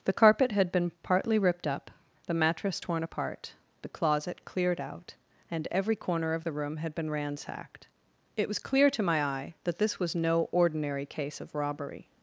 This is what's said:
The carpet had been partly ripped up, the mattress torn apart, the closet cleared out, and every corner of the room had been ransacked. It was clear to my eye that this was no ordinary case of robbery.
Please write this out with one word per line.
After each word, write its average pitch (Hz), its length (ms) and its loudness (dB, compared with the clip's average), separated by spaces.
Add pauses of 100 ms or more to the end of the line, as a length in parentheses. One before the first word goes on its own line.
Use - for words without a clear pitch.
The 196 80 2
carpet - 380 6
had 196 200 2
been 175 200 0 (120)
partly 214 340 2
ripped 185 300 2
up, - 240 -4 (340)
the 175 80 -2
mattress 165 480 0
torn 165 240 -2
apart, - 540 -6 (280)
the 147 60 -10
closet 151 560 -2
cleared 180 340 0
out, 160 360 -10 (360)
and 160 200 -4
every 202 260 0
corner 165 380 -2
of 165 100 -6
the 160 100 -2
room 147 260 -4
had 156 160 -4
been 156 160 -4
ransacked. - 760 -6 (500)
It 208 120 0
was 208 100 -4
clear 269 320 4
to 233 120 -2
my 165 200 2
eye 139 400 -4
that 170 160 -2
this 214 220 -2
was 175 160 -2
no 165 340 2
ordinary 151 560 2
case 147 340 -6
of 151 140 -12
robbery. 143 520 -4 (160)